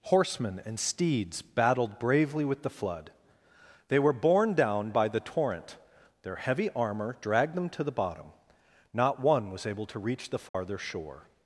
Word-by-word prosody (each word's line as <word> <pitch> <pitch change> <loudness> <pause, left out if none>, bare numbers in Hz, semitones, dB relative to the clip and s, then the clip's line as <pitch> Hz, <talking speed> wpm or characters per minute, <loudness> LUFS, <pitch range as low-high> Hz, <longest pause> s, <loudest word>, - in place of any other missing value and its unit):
Horsemen 175 - +2
and 110 0 -7
steeds 120 - 0
battled 120 -3 +1
bravely 145 +5 +3
with 140 0 -2
the - - -2
flood. - - -7 0.8
They 140 - +5
were 145 +1 +5
borne 185 - +4
down 105 - +2
by 110 - +4
the 110 +1 -1
torrent; - - -3 0.5
their 95 0 -8
heavy 190 +11 0
armor 115 0 -3
dragged 115 +10 +2
them 180 -1 -2
to 165 -2 -4
the 150 - -3
bottom; 90 - -4 0.7
not 125 +4 +2
one 130 -8 +3
was 95 +3 -9
able 105 0 -5
to 110 - -9
reach 120 +5 -5
the - - -2
farther 95 +1 -6
shore. - - -9
120 Hz, 170 wpm, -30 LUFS, 105-150 Hz, 0.8 s, They